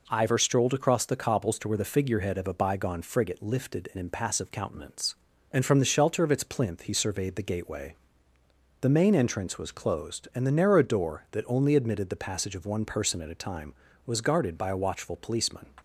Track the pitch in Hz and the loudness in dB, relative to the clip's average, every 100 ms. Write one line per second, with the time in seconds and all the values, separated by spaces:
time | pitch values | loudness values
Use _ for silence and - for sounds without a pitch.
0 | _ 113 113 117 - 127 123 135 - 123 | _ 0 4 4 4 4 4 2 2 2
1 | - 131 - 107 - 107 104 107 98 147 | 0 -2 2 2 2 -2 -2 -2 0 0
2 | 139 110 98 95 95 90 95 98 95 85 | 2 0 0 -2 -4 0 0 2 -2 -4
3 | - 127 101 - 104 127 - 95 90 95 | -2 0 0 -4 -4 -4 -4 -8 -8 -8
4 | 87 - 110 - 95 - 98 92 - - | -6 -4 -2 -2 -4 -6 -8 -8 -14 -6
5 | - - _ _ _ 139 131 139 123 - | -6 -6 _ _ _ -2 4 4 4 4
6 | 151 - 160 165 - - 110 82 - 101 | 2 2 0 0 -2 -2 -4 -4 -4 -2
7 | 110 98 95 90 98 90 85 76 69 - | -2 -2 -4 -6 -4 -6 -6 -10 -12 -16
8 | _ _ _ _ _ _ _ _ 127 151 | _ _ _ _ _ _ _ _ 2 6
9 | 196 185 123 - 90 - 85 - 117 82 | 6 6 4 0 -6 -6 -10 -4 -2 -2
10 | 78 - - 123 131 151 196 190 120 110 | -4 -14 -8 -2 2 4 6 6 6 2
11 | 82 76 _ 104 - 127 143 147 113 101 | 0 -6 _ -6 -2 0 4 4 2 -2
12 | 92 101 - 92 104 95 101 107 107 113 | -2 -6 -6 -6 -6 -6 -4 -4 -2 -2
13 | 104 90 78 82 - 85 76 - _ _ | -2 -2 -8 -8 -8 -8 -10 -16 _ _
14 | - 113 139 165 107 80 95 95 95 92 | -6 -2 0 0 0 -4 -4 0 -2 -2
15 | - 85 - 113 - - - - | -8 -10 -4 -2 -2 -6 -18 -20